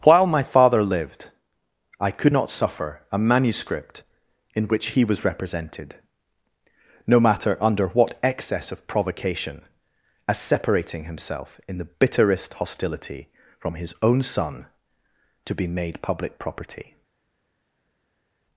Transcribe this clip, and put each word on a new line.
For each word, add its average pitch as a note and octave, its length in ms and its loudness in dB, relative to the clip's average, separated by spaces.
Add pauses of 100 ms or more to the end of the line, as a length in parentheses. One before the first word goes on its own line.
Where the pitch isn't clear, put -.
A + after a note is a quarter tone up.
While F3 220 8
my D#3+ 160 2
father B2 420 4
lived, F2+ 460 -4 (680)
I G2 100 -2
could D3 260 -4
not C#3+ 200 -2
suffer - 500 -4 (100)
a G2+ 80 -4
manuscript A2+ 840 -2 (520)
in A2 140 -2
which - 200 -2
he B2 180 2
was G2+ 180 -2
represented E2+ 720 -6 (1080)
(no A#2+ 120 6
matter G#2+ 440 4
under G#2 260 2
what A#2 340 2
excess A#2 500 0
of - 160 -14
provocation) F2+ 720 -4 (680)
as G#2 100 2
separating F2 640 0
himself D#2+ 640 -8
in F#2 120 -8
the E2+ 120 -8
bitterest G#2+ 680 2
hostility D#2 760 -6 (320)
from E2+ 140 -6
his E2+ 280 -8
own A#2+ 180 4
son, D2+ 460 -2 (760)
to G2 100 -6
be F2 140 -4
made F2 320 -6
public - 380 -6
property. - 580 -10 (1600)